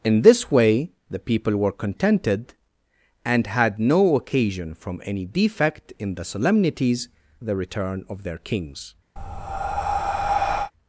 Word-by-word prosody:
In 110 0 +3
this 245 +1 +8
way 120 - +4 0.2
the - - -7
people 110 -3 -1
were 100 -1 +1
contented, 115 - -1 0.7
and 120 -2 +2
had 110 0 +1
no 160 - +5
occasion 95 - -2
from 90 +2 -10
any 100 -2 -5
defect 180 - -1
in 100 -3 -5
the 85 - -9
solemnities 135 - +1 0.3
the 105 -3 -4
return 95 +1 -5
of 100 -1 -11
their 85 -3 -8
kings. 85 - -7
110 Hz, 120 wpm, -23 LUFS, 95-135 Hz, 0.7 s, this